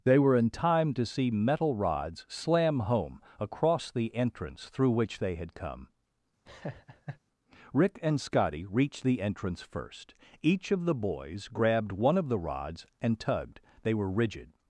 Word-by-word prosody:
They 130 +1 +8
were 135 -2 +7
in 115 -2 +5
time 160 +3 +2
to 120 - 0
see 125 +4 0
metal 140 +7 +2
rods 85 -5 -2
slam 160 -4 +2
home 110 - -1 0.2
across 155 +10 0
the 115 -2 -3
entrance 120 -1 -4
through 130 -1 +3
which 115 -1 0
they 90 - -2
had 85 0 -10
come! 65 -8 -11 1.8
Rick 185 +9 +4
and 155 -2 +2
Scotty 85 - 0
reached 130 +10 0
the 125 -1 +2
entrance 95 -3 -4
first. - - -12 0.3
Each 180 +4 +2
of 180 -3 +1
the 170 - +3
boys 100 -3 -6
grabbed 110 -2 +2
one 110 - +3
of 185 -9 0
the 115 - +1
rods 80 -2 -7 0.2
and 115 -3 +1
tugged. - - -3 0.2
They 110 - +1
were 105 -3 -1
rigid. 110 +1 -2
115 Hz, 160 wpm, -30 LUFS, 100-145 Hz, 1.8 s, They